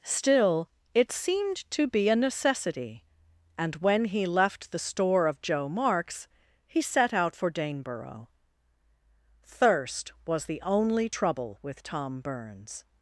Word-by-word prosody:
Still, 200 - +3 0.2
it 240 +1 +4
seemed 385 +1 -2
to 300 -2 +2
be 215 -4 +2
a 220 - +6
necessity, 185 - -1 0.5
and 165 -2 -3
when 200 +6 +3
he 210 -2 -1
left 185 +2 +1
the 170 - -5
store 185 -1 +2
of 150 -3 -3
Joe 145 -4 -2
Marks 200 - -1 0.4
he 330 - 0
set 255 -5 +2
out 175 -4 +1
for 180 -2 -2
Daneboro. 130 -8 -7 1.2
Thirst - - +1
was 160 -2 -2
the 155 -2 -7
only 225 +4 +1
trouble 125 - -2
with 140 -1 -11
Tom 135 -4 -7
Burns. 110 -7 -10
175 Hz, 135 wpm, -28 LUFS, 140-225 Hz, 1.2 s, a